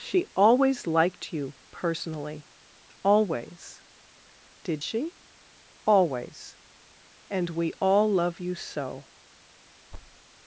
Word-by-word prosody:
"She 365 -1 +1
always 245 +4 +5
liked 165 +2 +1
you 145 -4 -5 0.2
personally, 155 -3 -5 0.6
always." 195 - +1 0.8
"Did 155 -6 -4
she?" 260 - -4 0.7
"Always. 170 -12 +2 0.7
And 180 -4 -2
we 165 0 -2
all 200 +3 +5
love 175 -3 +1
you 180 0 -4
so." - - -8
175 Hz, 85 wpm, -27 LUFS, 160-205 Hz, 0.8 s, always